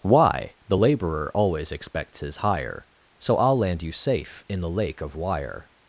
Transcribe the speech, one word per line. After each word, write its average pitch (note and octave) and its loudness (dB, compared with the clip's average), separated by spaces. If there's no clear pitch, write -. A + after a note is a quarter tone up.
Why, A2+ 4
the G2 4
laborer F2 2
always E2+ 0
expects - -8
his D2 -8
hire, C#2 -4
So - 0
I'll C3 4
land F2+ 0
you D#2+ -6
safe - -4
in F#2+ -4
the E2 -2
lake F2+ -4
of D2 -8
wire. D#2 -6